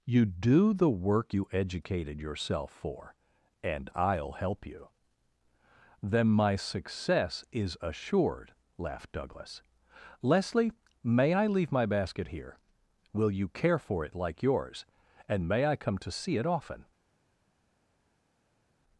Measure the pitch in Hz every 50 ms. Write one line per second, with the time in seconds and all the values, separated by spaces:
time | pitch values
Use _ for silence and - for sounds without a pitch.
0 | _ 127 120 123 117 101 87 87 101 120 131 170 202 220 220 185 185 156 113 90
1 | 87 101 101 110 117 _ - - 95 - - 95 98 92 90 85 - - 98 90
2 | 80 73 76 76 76 76 73 - - - 98 80 69 - - - - 78 65 65
3 | - - - _ _ _ _ _ _ _ _ _ - 90 78 71 67 64 - -
4 | 90 98 98 82 71 69 - - 98 92 110 - - - - - - - _ _
5 | _ _ _ _ _ _ _ _ _ _ _ _ _ _ _ - - _ _ _
6 | - 101 98 117 117 113 107 104 107 104 101 98 - - - 101 - - - -
7 | - - 180 156 98 85 - - - _ - 120 101 92 80 - - 85 80 -
8 | - - 202 196 156 98 67 62 - - _ _ _ _ _ - 85 80 67 -
9 | - - - 80 69 67 - - - - - - _ _ _ _ _ _ - -
10 | - - - _ - 123 156 190 190 - - 233 226 226 - _ _ _ _ _
11 | - 120 117 123 135 151 175 196 214 214 202 190 175 139 139 127 117 104 104 101
12 | 95 87 - - 87 - - 78 64 64 - _ _ _ _ _ _ _ _ _
13 | _ _ - 104 110 107 98 95 98 92 _ - - 170 175 156 - - 107 85
14 | 76 67 - 90 90 85 80 - - 131 135 90 65 64 - - - _ _ _
15 | _ _ _ - - - 107 98 85 82 101 117 139 151 147 - - 117 101 90
16 | - 98 - - - 190 156 107 123 165 180 147 - - - - - _ _ _
17 | _ _ _ _ _ _ _ _ _ _ _ _ _ _ _ _ _ _ _ _
18 | _ _ _ _ _ _ _ _ _ _ _ _ _ _ _ _ _ _ _